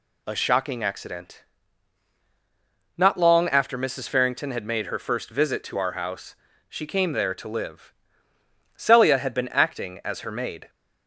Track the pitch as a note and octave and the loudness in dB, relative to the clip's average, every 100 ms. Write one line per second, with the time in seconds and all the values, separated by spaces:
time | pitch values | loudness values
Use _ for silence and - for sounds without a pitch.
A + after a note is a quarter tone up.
0 | _ _ - G#2+ - B2+ C#3 A#2+ G#2+ - | _ _ -8 -4 2 2 2 -4 -4 -4
1 | G2+ F2+ F2+ - _ _ _ _ _ _ | -10 -10 -10 -20 _ _ _ _ _ _
2 | _ _ _ _ _ _ _ _ _ - | _ _ _ _ _ _ _ _ _ 2
3 | F#3+ F#3+ E3+ E3+ F3 C#3 C3+ B2+ C3 - | 2 6 6 6 4 0 0 -4 -4 -6
4 | - C3+ B2+ B2 C#3 B2 G#2+ A2+ G#2 A2 | -2 2 2 -2 -6 -6 -4 -4 -2 -6
5 | - A#2 - A2+ D3 A#2+ - G#2 F#2 F2+ | -2 -4 -2 -2 0 -2 -4 -4 -2 -4
6 | F2+ F#2+ - - _ _ _ - D3+ G3 | -6 -8 -14 -20 _ _ _ -10 -4 -2
7 | F#3 A#2+ G2 F#2 A2 A2 F2 D#2+ - _ | -2 0 -2 -4 -6 -4 -6 -10 -20 _
8 | _ _ _ _ _ _ _ _ - A#3 | _ _ _ _ _ _ _ _ 6 8
9 | F3+ C3+ C3 A#2+ B2 C3+ D#3+ - F#2+ F2+ | 8 4 0 -2 -2 2 2 0 -10 -8
10 | G2+ G2 A2 A2 A#2+ E2+ - _ _ _ | -8 -8 -6 -6 -6 -8 -16 _ _ _